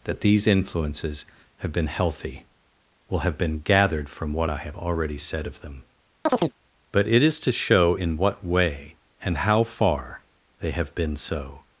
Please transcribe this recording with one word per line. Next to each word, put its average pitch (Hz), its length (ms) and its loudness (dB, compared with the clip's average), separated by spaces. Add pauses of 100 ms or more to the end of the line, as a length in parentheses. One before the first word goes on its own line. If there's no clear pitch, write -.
That - 180 -6
these 104 260 4
influences 80 760 0 (320)
have 87 140 -6
been 80 160 -2
healthy 76 600 -4 (600)
will 90 120 -2
have 76 180 -2
been 78 220 -2
gathered 80 500 2
from 76 240 -6
what 80 160 0
I 76 100 -2
have 76 200 -10
already 80 420 -4
said 76 280 -6
of - 160 -12
them, 69 220 -14 (1080)
but 101 160 2
it 117 140 6
is 156 180 2
to 127 120 0
show 90 440 4
in 82 240 -2
what 101 260 0
way 85 520 0 (260)
and 90 160 -2
how 107 240 2
far 87 640 -2 (360)
they 82 120 -2
have 80 220 -4
been 78 220 -2
so. 71 500 -8 (140)